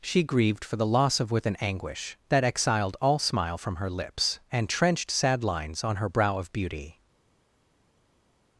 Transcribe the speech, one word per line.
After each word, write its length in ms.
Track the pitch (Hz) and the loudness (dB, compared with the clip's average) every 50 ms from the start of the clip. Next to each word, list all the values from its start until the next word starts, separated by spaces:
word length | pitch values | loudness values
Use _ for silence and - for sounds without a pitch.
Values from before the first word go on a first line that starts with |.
| - | -8
She 200 | - - 185 165 | 0 0 0 2
grieved 420 | 139 135 123 113 107 104 - - | 4 4 4 4 4 2 0 -4
for 120 | - - | -6 -2
the 140 | 107 110 107 | -2 0 2
loss 280 | 117 127 139 135 - - | 4 4 4 2 2 0
of 100 | 117 104 | 0 0
with 160 | 117 113 - | 0 0 0
an 120 | 113 98 - | 0 -2 -2
anguish, 560 | 117 101 95 90 - - - - - - - _ _ _ | -2 -4 -4 -4 -6 -8 -8 -10 -12 -12 -14 _ _ _
that 140 | 151 139 127 | 2 4 4
exiled 540 | 123 - - - 131 113 107 101 95 95 - | 2 0 0 0 2 2 2 0 -2 -2 0
all 200 | 135 135 147 147 | 2 2 2 2
smile 400 | - - - 107 85 85 85 | 0 0 0 0 -2 -2 -4
from 180 | 82 - - 92 | -6 -6 -6 -4
her 140 | 85 101 95 | -4 -4 -4
lips, 500 | 90 92 82 - _ - - - - - _ _ | -4 -4 -6 -8 _ -2 -2 -2 -2 -4 _ _
and 200 | - 120 110 - | -2 -2 -2 -2
trenched 400 | - - 170 180 175 - - - | 0 2 2 2 2 0 -4 -4
sad 340 | - - - 131 131 123 117 | -2 0 2 2 2 2 0
lines 400 | 104 85 80 76 78 78 - - | 0 0 -2 -4 -6 -8 -6 -4
on 140 | 113 101 | -2 -2
her 100 | 95 107 | -2 -2
brow 300 | 98 - 113 104 101 98 | 0 2 2 2 2 2
of 120 | 98 90 - - | -2 -6 -4 -4
beauty. 480 | 110 92 85 85 76 69 69 - _ _ _ _ _ _ _ _ _ _ _ _ _ _ _ _ _ _ _ _ _ _ _ _ _ _ _ _ _ _ _ _ | -4 -4 -4 -4 -8 -10 -12 -18 _ _ _ _ _ _ _ _ _ _ _ _ _ _ _ _ _ _ _ _ _ _ _ _ _ _ _ _ _ _ _ _